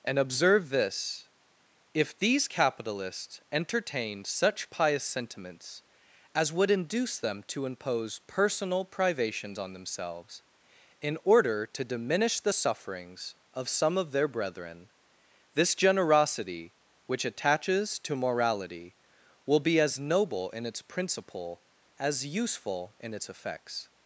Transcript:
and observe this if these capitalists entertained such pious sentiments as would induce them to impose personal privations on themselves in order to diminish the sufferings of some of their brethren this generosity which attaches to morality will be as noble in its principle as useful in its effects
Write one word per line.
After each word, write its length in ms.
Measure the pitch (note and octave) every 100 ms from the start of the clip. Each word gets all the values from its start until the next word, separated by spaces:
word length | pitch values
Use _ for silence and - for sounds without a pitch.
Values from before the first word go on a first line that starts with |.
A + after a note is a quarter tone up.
and 140 | - C#3
observe 520 | C3+ B2+ F3 G3+ D3+
this 600 | C3+ G2 - - - - _ _ _ _ _ _
if 240 | D#3 D3 -
these 300 | G#3+ C#4 -
capitalists 920 | - C#3+ - A2 G2+ F#2+ - - - _
entertained 760 | D3+ E3 A#3 - C#3 A2 G2+
such 440 | G2 - F#3+ - -
pious 340 | - D#3 C#3+
sentiments 800 | - C3 A#2+ - F#2 E2 - - _ _ _ _ _
as 200 | D3+ D#3
would 180 | E3 G3
induce 480 | G3 D#3 A#3 B3 -
them 240 | A2 G2+ -
to 180 | C#3+
impose 540 | C3 B2+ C#3 A#2 A2+ -
personal 600 | - - G3+ - F#3+ F#3
privations 760 | F#3 - F#3 D3 A2+ - G#2 G2+
on 160 | F#2+
themselves 680 | F#2 F#2 - F2 E2+ F2 - _ _ _ _ _ _
in 160 | D3 D#3
order 400 | F#3 A#3 C#3+ G#2+
to 200 | A2 -
diminish 560 | A#2+ B2 A#2 F3+ A3+ -
the 120 | G#3
sufferings 840 | G3 C3 G#2+ - F#2 F2+ F#2 - - _
of 160 | C3 B2+
some 280 | - D#3 F#3
of 140 | E3
their 160 | C#3 D3
brethren 640 | A#2 G2 F2+ E2+ E2+ F#2 _ _ _ _ _ _
this 200 | - F3
generosity 1000 | - F#3+ F#3+ E3 D3+ D3+ - F#2+ E2+ E2+ _ _ _ -
which 180 | B2+
attaches 720 | B2+ - D3 D3+ - F#3 G#3 -
to 180 | - C#3
morality 800 | B2+ A#2+ A#2 G#2 F2+ F2 F2 _ _ _ _ _
will 160 | - D3
be 180 | C#3+ D#3+
as 200 | D3+ C3
noble 500 | C#3+ F3+ G3+ G2 F#2
in 160 | A2+
its 160 | A#2 -
principle 840 | - - F#3 - - F#2+ F2 F2 _ _ _ _
as 280 | C#3 C#3 C#3+
useful 680 | F3+ A#3+ - G#2+ F#2 F#2 _
in 140 | A#2
its 160 | G#2+ -
effects 600 | F#2+ G2+ D#2 - - - _